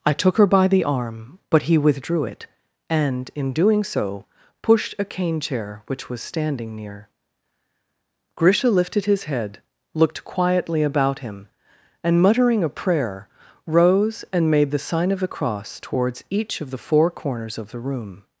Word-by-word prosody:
I 150 - +3
took 185 +7 +2
her 210 -2 +8
by 190 0 +5
the 190 -1 +3
arm, 120 -1 -4
but 160 -2 +5
he 165 0 +4
withdrew 150 +2 +1
it, 115 - -9 0.4
and, 140 -5 -1
in 135 -3 -3
doing 210 +7 +3
so, 100 - -4 0.4
pushed 225 -1 +3
a 200 - -2
cane 175 -4 -3
chair 105 -7 -6
which 135 -1 -7
was 120 -2 -7
standing 140 -9 -4
near. 105 -1 -12 1.3
Grisha 195 +9 +4
lifted 190 +1 +1
his 200 -1 +1
head 115 -9 -5 0.3
looked 160 -1 +1
quietly 180 -3 0
about 140 -2 +1
him, 100 -5 -11 0.5
and, 170 +1 +3
muttering 225 +2 +4
a 160 - 0
prayer, 130 - -2 0.4
rose 185 +7 +3
and 170 -4 +2
made 150 -2 +3
the 145 - 0
sign 165 +5 -1
of 195 - -1
the 185 - -1
cross 110 - -5
towards 125 -1 -3
each 205 -1 -3
of 140 -4 -8
the 130 - -5
four 155 +6 +3
corners 115 -9 -6
of 110 -1 -9
the 120 - -8
room. 115 -7 -7
150 Hz, 165 wpm, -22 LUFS, 125-180 Hz, 1.3 s, her